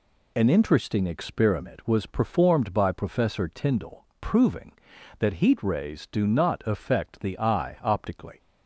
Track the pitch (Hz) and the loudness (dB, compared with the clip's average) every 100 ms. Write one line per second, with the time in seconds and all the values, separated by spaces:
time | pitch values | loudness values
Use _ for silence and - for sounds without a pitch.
0 | _ _ _ 117 113 185 220 135 - 107 | _ _ _ 0 4 4 4 2 2 -2
1 | 90 82 - - 110 82 82 - - 110 | -2 -6 -10 0 2 2 -6 -12 -2 -2
2 | - - 117 - 180 160 101 107 98 92 | -2 -4 -2 2 4 4 0 0 0 0
3 | 98 - 113 - 87 - 143 120 85 - | -4 -2 -2 -2 -6 -4 -2 -2 -4 -18
4 | _ _ - 220 247 90 - _ _ - | _ _ 0 2 2 -2 -14 _ _ -20
5 | - - 107 85 202 - 98 78 73 76 | -20 -2 -2 2 2 2 0 -2 -4 -10
6 | - 107 104 120 170 - - 107 - 120 | -6 -2 2 2 0 -2 -4 -6 -2 -2
7 | - - 98 92 113 101 135 - - 107 | -2 -8 -8 -2 -2 0 -4 -6 -2 -2
8 | - - - - _ _ | -4 -12 -16 -20 _ _